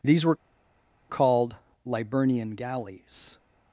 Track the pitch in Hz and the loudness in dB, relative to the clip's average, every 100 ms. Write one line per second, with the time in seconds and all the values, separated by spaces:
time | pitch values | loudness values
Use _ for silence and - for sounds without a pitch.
0 | 131 165 165 151 _ _ _ _ _ _ | 4 4 4 0 _ _ _ _ _ _
1 | _ - 131 123 120 - _ _ 127 117 | _ 2 4 4 0 -6 _ _ -6 -6
2 | 107 135 135 123 110 107 123 127 101 95 | -2 0 2 0 -4 -8 -8 -8 -10 -16
3 | _ - - - _ _ _ | _ -16 -16 -18 _ _ _